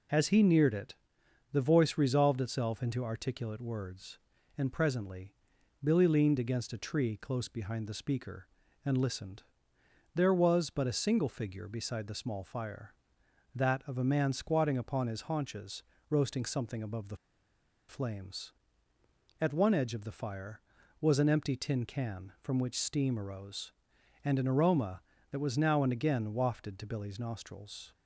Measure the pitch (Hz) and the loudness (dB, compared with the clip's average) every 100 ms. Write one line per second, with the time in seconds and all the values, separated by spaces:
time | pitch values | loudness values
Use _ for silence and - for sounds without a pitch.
0 | _ 151 - 214 202 160 143 104 98 - | _ 2 6 6 8 6 4 2 -8 -18
1 | _ _ _ _ _ 143 127 165 156 - | _ _ _ _ _ -2 6 6 6 2
2 | 135 143 143 131 127 - 117 113 120 117 | 2 4 4 2 -2 -2 -2 -2 -4 -4
3 | 120 113 - - 113 107 117 110 95 92 | -4 -4 -6 -6 -8 -6 -6 -6 -8 -12
4 | - - _ _ _ - 135 - 160 127 | -18 -20 _ _ _ -4 -4 2 0 0
5 | 98 92 98 _ _ _ _ _ 139 165 | -6 -10 -12 _ _ _ _ _ 2 6
6 | 180 151 147 139 120 127 - 110 - 156 | 6 6 6 4 2 -2 -4 -10 -4 0
7 | 120 107 - 127 - 117 101 113 107 104 | 0 -2 -4 -4 -4 -6 -6 -6 -6 -6
8 | - 131 - 90 - _ _ _ 143 127 | -2 -2 -4 -12 -16 _ _ _ -2 0
9 | 131 - 98 95 _ _ _ _ _ _ | 0 -4 -10 -14 _ _ _ _ _ _
10 | _ 160 185 180 170 175 156 - 127 110 | _ 2 4 6 6 4 0 -2 -2 0
11 | - 226 139 - 107 95 95 110 - 117 | 0 2 0 -4 -8 -6 -10 -8 -6 -6
12 | 107 107 123 101 92 123 110 - 107 _ | -6 -8 -6 -8 -6 -8 -8 -10 -16 _
13 | _ _ _ _ _ 120 131 131 - 127 | _ _ _ _ _ -2 0 0 -4 -2
14 | 127 143 139 135 - 160 151 131 113 135 | 0 2 2 -2 0 2 2 0 -2 -2
15 | 123 110 - 156 135 104 98 - _ _ | -2 -4 -4 -4 -4 -8 -12 -14 _ _
16 | _ 151 139 135 117 143 117 117 107 113 | _ 0 2 -2 -4 -4 -4 -6 -6 -8
17 | 101 104 _ _ _ _ _ _ _ - | -8 -14 _ _ _ _ _ _ _ -8
18 | 123 101 92 - - _ _ _ _ _ | -6 -6 -10 -14 -16 _ _ _ _ _
19 | _ _ _ _ 156 147 208 185 123 113 | _ _ _ _ -2 2 2 2 0 -4
20 | 107 - 110 98 98 110 _ _ _ _ | -8 -8 -8 -8 -10 -14 _ _ _ _
21 | 156 139 147 151 - 127 - 131 117 - | 2 4 4 4 0 -4 -2 -2 -2 -4
22 | 120 95 95 _ - 131 127 - - 147 | -4 -6 -12 _ -2 0 0 -4 -4 0
23 | 135 117 98 98 98 - - _ _ _ | 0 0 -4 -10 -10 -12 -12 _ _ _
24 | _ _ 143 135 131 131 170 170 104 90 | _ _ -2 0 2 4 4 2 0 -6
25 | _ _ _ 139 147 120 156 151 135 120 | _ _ _ -4 -2 0 2 4 2 0
26 | 156 127 107 110 127 110 104 95 104 113 | 0 0 -2 0 -2 -2 -12 -10 -8 -6
27 | 101 98 117 113 - 92 104 - - _ | -6 -6 -6 -8 -12 -16 -14 -16 -18 _